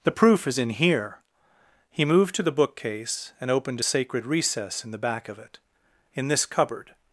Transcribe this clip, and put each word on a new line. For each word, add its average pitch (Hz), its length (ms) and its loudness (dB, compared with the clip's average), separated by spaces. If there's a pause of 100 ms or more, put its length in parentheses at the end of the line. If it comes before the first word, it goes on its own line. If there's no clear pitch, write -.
"The 165 80 2
proof 220 360 6
is 127 100 -2
in 120 140 0
here." 113 480 0 (680)
He 156 160 0
moved 185 300 4
to 202 80 -2
the 165 80 0
bookcase 117 880 -2
and 127 120 -4
opened 131 300 -2
a - 20 -2
sacred 127 440 -2
recess 120 600 -4
in 110 60 -12
the 110 60 -10
back 113 300 -4
of 104 120 -12
it, - 200 -20 (540)
"In 135 140 -4
this 143 180 0
cupboard." - 460 -2 (220)